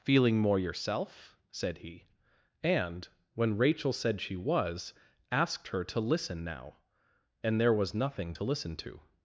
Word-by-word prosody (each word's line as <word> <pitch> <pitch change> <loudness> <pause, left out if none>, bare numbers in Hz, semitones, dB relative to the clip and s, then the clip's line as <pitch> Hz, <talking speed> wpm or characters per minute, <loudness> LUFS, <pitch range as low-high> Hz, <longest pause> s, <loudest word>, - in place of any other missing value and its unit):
"Feeling 125 -5 +6
more 100 -2 +4
yourself?" 90 -3 -4
said - - -4
he; 85 +1 -14 0.6
and, 90 0 +1 0.3
when 115 -2 +2
Rachel 140 +2 +3
said 110 -5 0
she 95 - -4
was, 90 -1 -1 0.4
asked - - +1
her 95 -1 -2
to 115 - -3
listen 110 - -1
now; 80 -1 -9 0.7
and 110 0 +2
there 115 0 +6
was 100 -3 0
nothing 105 -8 -2
to - - -6
listen 105 - -2
to. - - -10
105 Hz, 150 wpm, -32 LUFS, 90-120 Hz, 0.7 s, Feeling